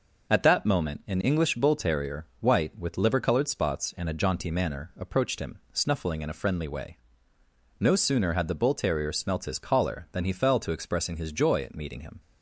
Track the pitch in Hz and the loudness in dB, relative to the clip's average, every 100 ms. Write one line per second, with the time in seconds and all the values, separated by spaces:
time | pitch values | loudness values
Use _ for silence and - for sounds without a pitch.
0 | _ _ _ 107 151 180 107 92 78 73 | _ _ _ 4 6 4 4 2 2 -6
1 | - 92 131 151 160 120 143 156 85 76 | -4 0 2 2 2 2 2 2 0 0
2 | 71 73 - _ 113 110 78 - 85 - | -2 -6 -10 _ 2 4 2 -4 -6 0
3 | 107 127 - 123 147 - 76 69 - - | 2 2 2 0 0 -2 -2 -2 -6 -4
4 | 85 80 95 90 87 87 87 69 76 - | -4 0 0 0 -2 0 -2 -4 -10 -12
5 | - - 123 - 76 - _ - - 143 | -2 -2 0 -4 -8 -10 _ -6 -2 -2
6 | 90 78 76 - 101 90 78 71 - - | -2 -2 -4 -2 -2 -2 -4 -6 -10 -16
7 | _ _ _ _ _ _ _ _ 107 196 | _ _ _ _ _ _ _ _ 2 2
8 | - 135 92 85 82 80 123 143 98 80 | 2 2 2 0 0 0 0 2 0 0
9 | 76 - - 90 - 65 - 131 78 - | -2 -4 -2 -2 -4 -8 0 2 2 -4
10 | - 92 92 92 135 127 - 80 - 87 | -8 -4 -2 0 0 0 0 -6 -2 -4
11 | - 82 80 78 156 101 65 78 71 62 | -2 -6 -6 0 0 0 -2 -8 -8 -10
12 | - - _ _ | -12 -16 _ _